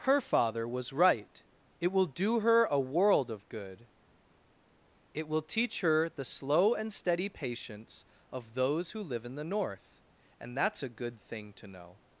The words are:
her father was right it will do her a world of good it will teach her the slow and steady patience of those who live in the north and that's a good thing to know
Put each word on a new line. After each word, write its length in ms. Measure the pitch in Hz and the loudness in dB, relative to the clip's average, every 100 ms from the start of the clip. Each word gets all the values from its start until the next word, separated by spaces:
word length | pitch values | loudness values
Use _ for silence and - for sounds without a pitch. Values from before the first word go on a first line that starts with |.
her 140 | - 285 | 4 4
father 480 | - 139 117 110 117 | 4 2 4 0 -2
was 240 | 123 123 | -2 -4
right 540 | 139 180 120 104 - _ _ _ _ | 4 4 4 -4 -20 _ _ _ _
it 100 | 175 | 0
will 180 | 190 180 | 2 0
do 320 | 135 202 233 | 0 0 2
her 260 | 220 226 | 4 4
a 140 | 226 139 | 4 2
world 500 | 131 151 208 170 123 | 0 2 4 4 2
of 180 | 107 _ | -6 _
good 380 | 110 98 95 117 _ _ _ _ _ _ _ _ _ _ _ _ | -10 -8 -12 -18 _ _ _ _ _ _ _ _ _ _ _ _
it 140 | 151 156 | -8 -2
will 160 | 156 | -2
teach 380 | 151 220 233 - | -2 -2 -2 0
her 280 | 170 156 165 | 2 2 0
the 160 | - | -4
slow 480 | 131 - 135 151 202 | -2 -2 2 4 4
and 180 | 220 220 | 2 -2
steady 380 | - - 170 196 | -2 0 0 -2
patience 720 | - 131 120 - 104 113 - - _ _ | -4 -6 -4 -8 -10 -12 -14 -14 _ _
of 240 | 127 113 | -10 -8
those 380 | 117 131 156 175 | -2 0 0 -4
who 100 | 220 | -8
live 220 | 180 120 | -6 -6
in 100 | 120 | -6
the 80 | 135 | -8
north 580 | 156 208 143 98 - _ _ _ _ _ | -4 -2 -4 -6 -16 _ _ _ _ _
and 180 | 123 123 | -8 -2
that's 240 | 190 - | -2 -2
a 80 | 131 | -8
good 320 | 113 120 117 | -6 -8 -8
thing 320 | - 110 104 | -10 -10 -10
to 140 | 101 101 | -14 -14
know 340 | 92 87 92 _ _ | -14 -16 -20 _ _